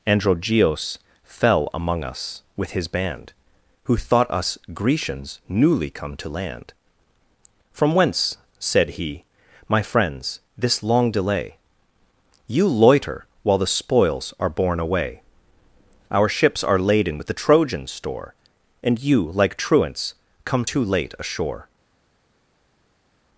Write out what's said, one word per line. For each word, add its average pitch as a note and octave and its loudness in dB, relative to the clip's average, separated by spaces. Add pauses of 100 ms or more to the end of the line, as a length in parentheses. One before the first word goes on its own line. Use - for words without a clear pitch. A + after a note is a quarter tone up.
Androgeos G2 2 (260)
fell F#2 0
among E2+ -2
us, - -10 (140)
with F#2+ -4
his F2 -4
band, F2 -6 (500)
Who A#2+ 0
thought A#2+ 2
us - -4 (160)
Grecians D#2+ -4
newly A2+ 2
come D2 -10
to - -10
land. D2+ -8 (960)
'From D3+ 0
whence,' E3 0 (200)
said - 2
he, D2+ -8 (420)
'my A2 2
friends, D#2+ -2 (160)
this - -2
long A#2 2
delay? F#2+ -2 (880)
You D#3 0
loiter, A#2+ 4 (160)
while G2 2
the F#2+ 0
spoils E2+ 0
are F2+ -2
borne F2 0
away: E2 -4 (880)
Our G2+ 2
ships - 0
are F#2+ 2
laden F#2 0
with D2+ -10
the - -8
Trojan C3+ 2
store; A1+ -10 (460)
And A#2+ 0
you, A#2+ 2
like G2 0
truants, - 0 (300)
come B2 -2
too B2+ -2
late F#2+ -2
ashore. - -6 (1700)